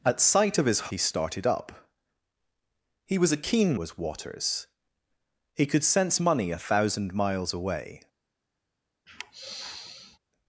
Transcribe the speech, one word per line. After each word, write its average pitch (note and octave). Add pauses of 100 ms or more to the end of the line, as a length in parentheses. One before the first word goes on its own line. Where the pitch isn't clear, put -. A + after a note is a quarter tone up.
At -
sight G3+
of D#3+
his A2+
he F#2+
started E2
up. - (1400)
He F#3+
was E3+
a D3
keen G3+
was E2+
Waters. - (880)
He D3
could D3
sense F#3
money D3
a E2+
thousand G#2
miles F#2+
away. F2 (2500)